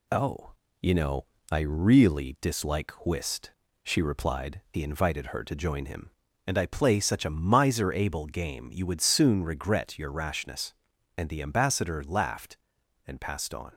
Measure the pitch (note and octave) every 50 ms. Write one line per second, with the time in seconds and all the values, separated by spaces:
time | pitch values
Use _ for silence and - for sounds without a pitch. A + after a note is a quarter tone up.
0 | _ _ - G#2+ C3+ B2+ - - - - - _ _ _ _ _ - F2 F2+ E2+
1 | D2+ C#2 C#2 C2+ - _ _ _ _ - D#2+ D#2 D#2 D2 D2+ D#2 F2 G#2 B2 C#3
2 | B2 F#2 D2+ C#2+ C2+ C2 C2+ _ - F2+ D#2 - - D2 D2 D#2 D2+ - - -
3 | - E2+ E2+ - - - - - - - _ _ _ _ _ _ _ - - F#2+
4 | E2 D2 C#2 - - - B1+ C2+ C2+ C#2+ - F#2+ _ _ - E2+ D2+ C#2+ D2 -
5 | F#2 F2 D#2 D2+ C2 - - A1+ A#1+ - E2 D2 D#2 E2 D2 C#2 C#2 C#2+ - G1+
6 | - - _ _ _ _ _ _ _ - F#2+ G2 F2+ - - - C#3+ C3 G#2 G2+
7 | - - G#2+ - - - D#2 D#2 E2 F#2+ A#2 C3 C#3+ C#3 A#2+ A2+ G#2 F#2 - F2
8 | G2+ G2+ D#2 D#2+ D2+ D2 - F2+ F2 D#2 C2+ A#1+ A#1+ A#1+ - F2+ F#2 F2 F2+ D#2
9 | - - - - D#3+ C3+ G#2+ F#2+ F2 D#2+ D#2+ C#2+ - F#2 G#2+ F#2+ - - - -
10 | D#2 C#2 C#2+ D#2 D#2 D2+ C#2+ - - - C2+ - - - _ _ _ _ _ _
11 | _ _ _ - F2 D2+ E2 D2+ C#2+ D2 D2+ A2+ C3 C#3+ - - F#2 E2 D#2+ D2+
12 | C#2 C#2 F2 G#2 F#2+ B1 A1+ - - - - _ _ _ _ _ _ _ _ _
13 | _ - C2+ C2 - - C#2+ - - - D2+ A#1 B1 - -